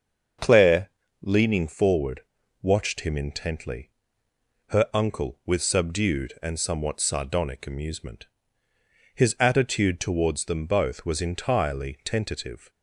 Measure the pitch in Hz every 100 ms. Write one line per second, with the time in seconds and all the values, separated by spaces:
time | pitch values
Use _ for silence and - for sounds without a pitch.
0 | _ _ _ _ - 113 92 85 98 _
1 | _ _ 101 104 113 101 80 - 98 87
2 | 67 64 _ _ _ _ 92 101 - -
3 | 82 76 71 - 85 78 - 60 - _
4 | _ _ _ _ _ _ _ 104 110 107
5 | 110 - 69 - - 90 - 98 85 90
6 | 107 69 65 - 82 80 - 80 76 -
7 | - 73 69 87 78 65 - 69 78 80
8 | 65 55 - _ _ _ _ _ _ _
9 | _ - 123 - 123 131 123 - 98 87
10 | - 85 82 73 - 82 80 101 69 -
11 | 85 78 85 87 - 123 76 67 69 -
12 | - 113 104 - 64 57 - _